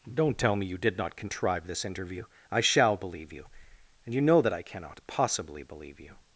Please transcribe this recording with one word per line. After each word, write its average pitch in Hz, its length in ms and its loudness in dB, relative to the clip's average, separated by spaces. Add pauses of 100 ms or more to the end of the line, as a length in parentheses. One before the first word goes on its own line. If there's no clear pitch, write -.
(100)
Don't 143 260 0
tell 110 180 4
me 101 100 -2
you 92 120 -6
did 95 200 0
not 98 180 -4
contrive 90 520 -2
this 87 180 -6
interview; 92 380 -8 (260)
I 113 120 2
shall 113 360 6
believe 85 340 -10
you 76 140 -16 (600)
and 117 100 -6
you 135 60 2
know 160 200 8
that 113 140 4
I 85 80 -6
cannot 85 480 -14
possibly - 560 -2
believe 71 360 -16
you. 76 180 -20 (200)